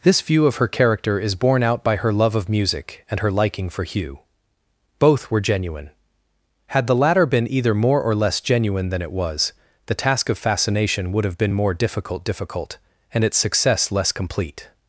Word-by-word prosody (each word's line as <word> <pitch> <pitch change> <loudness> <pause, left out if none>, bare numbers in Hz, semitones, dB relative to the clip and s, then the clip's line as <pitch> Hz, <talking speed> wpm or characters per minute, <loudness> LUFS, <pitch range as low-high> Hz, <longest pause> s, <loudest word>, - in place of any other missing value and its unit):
This 185 +1 +6
view 155 -1 +3
of 130 - 0
her 125 - +1
character 110 -3 +1
is 105 -1 -2
borne 130 +6 +3
out 115 0 0
by 110 -2 +2
her 115 +2 0
love 110 +1 +2
of 110 -3 -2
music 105 -3 -2
and 105 - -2
her 105 +2 0
liking 100 -2 -1
for 95 +3 -6
Hugh. 80 -6 -7 0.8
Both 145 -2 +4
were 110 -1 +1
genuine. 85 -8 -3 0.8
Had 135 -3 0
the 130 - +4
latter 165 +7 +4
been 120 -3 0
either 125 -5 +1
more 130 +7 +3
or 115 -1 0
less 105 -3 0
genuine 100 -7 0
than 90 -1 -4
it 85 - -9
was, 85 -5 -1 0.3
the - - -3
task 135 -2 0
of - - -1
fascination 105 -2 0
would 110 +1 0
have 90 -4 -5
been 105 0 0
more 100 -1 0
difficult - - -4
difficult, - - -7 0.3
and 115 -1 +1
its 110 - +1
success - - +3
less - - +1
complete. 95 -3 -7
105 Hz, 195 wpm, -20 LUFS, 95-120 Hz, 0.8 s, This